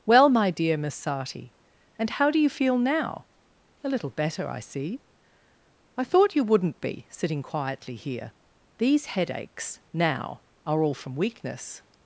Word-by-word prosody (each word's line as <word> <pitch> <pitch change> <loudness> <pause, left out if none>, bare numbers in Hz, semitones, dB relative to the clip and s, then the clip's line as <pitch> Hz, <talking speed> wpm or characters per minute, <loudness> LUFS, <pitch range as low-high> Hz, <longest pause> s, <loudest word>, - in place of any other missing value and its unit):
'Well, 255 +6 +10
my 225 -7 +5
dear 165 -2 +1
Miss 150 -1 -4
Sarti, 135 -4 -6 0.5
and 225 0 -1
how 285 +4 +3
do 315 - +3
you 300 -1 +5
feel 260 -2 +2
now? 275 +6 0 0.6
a 275 - -2
little 255 - -2
better, 155 +2 -3
I - - -6
see. 160 - -7 1.0
I 255 - 0
thought 370 +6 +5
you 290 - +4
wouldn't 210 -7 +2
be, - - -6
sitting 160 -5 -3
quietly 135 -4 -5
here. 115 -2 -8 0.4
These 280 +6 +3
headaches, 180 -3 -4
now, 165 -4 0 0.2
are 155 0 +2
all 150 -2 +2
from 135 0 -10
weakness. 200 +10 -5
180 Hz, 155 wpm, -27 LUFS, -, 1.0 s, Well